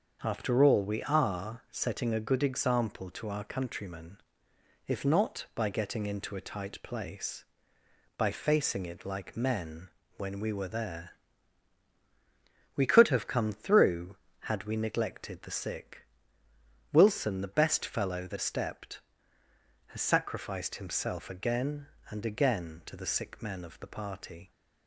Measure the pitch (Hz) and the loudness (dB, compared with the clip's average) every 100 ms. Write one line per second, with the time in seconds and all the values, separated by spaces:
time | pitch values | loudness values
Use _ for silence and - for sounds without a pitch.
0 | _ _ 113 101 - 123 143 113 98 110 | _ _ -4 -2 2 6 8 6 2 -2
1 | - 156 117 90 101 120 _ - - - | 2 2 2 0 -4 -8 _ -4 -4 -2
2 | 117 110 110 131 139 127 131 123 110 - | 0 -2 0 2 2 0 0 2 0 -4
3 | 92 - 107 104 104 - 127 - 95 82 | -10 -8 -6 -6 -6 -4 -4 -6 -8 -8
4 | 82 98 _ _ _ _ _ _ - 127 | -12 -16 _ _ _ _ _ _ -4 0
5 | 139 165 226 - - - 107 104 101 110 | 2 2 2 -4 -10 -2 0 0 -2 -2
6 | 104 101 - 98 - 104 98 - - 117 | -2 -4 -4 -8 -6 -6 -6 -8 -8 -6
7 | 90 98 - - - _ _ _ _ _ | -6 -8 -10 -10 -16 _ _ _ _ _
8 | _ - 107 - - 151 - 98 87 90 | _ 0 0 2 2 2 2 -4 -4 -6
9 | 98 98 - - 131 110 80 80 90 _ | -4 -4 -4 -2 0 0 -2 -8 -12 _
10 | _ - 98 98 110 101 92 113 107 85 | _ -6 -4 -2 -2 -2 -2 -4 -4 -6
11 | 85 - _ _ _ _ _ _ _ _ | -12 -18 _ _ _ _ _ _ _ _
12 | _ _ _ _ _ _ _ - 135 - | _ _ _ _ _ _ _ 0 6 8
13 | 226 123 - 127 107 101 - 208 117 85 | 8 4 2 0 0 -2 4 6 6 4
14 | 90 95 _ _ - 107 104 110 110 120 | -6 -14 _ _ -4 -4 -2 -2 0 0
15 | 107 - - 90 - - 110 82 - - | -2 -4 -12 -10 -8 -6 -6 -8 -12 -20
16 | _ _ _ _ _ _ - _ _ 147 | _ _ _ _ _ _ -20 _ _ 8
17 | 208 - - 95 95 143 156 - - - | 8 8 -2 -2 0 2 2 2 -2 -2
18 | 98 90 90 98 - 135 90 - - - | 0 -2 -4 -6 -4 -2 -4 -6 -14 -16
19 | _ _ _ _ _ _ _ _ _ - | _ _ _ _ _ _ _ _ _ -6
20 | - 165 - 107 - 95 - - 92 - | 2 2 0 -8 -6 -6 -6 -8 -6 -4
21 | 117 87 - 95 120 120 139 147 139 - | -4 -6 -8 -4 0 0 0 -4 -10 -20
22 | - 107 107 107 139 101 82 80 - 92 | -10 -6 -6 2 2 2 -4 -10 -14 -8
23 | 95 - 107 - 110 95 87 - - - | -4 -4 -6 -8 -8 -6 -8 -12 -12 -8
24 | 104 95 - 85 90 _ _ _ | -8 -8 -10 -14 -16 _ _ _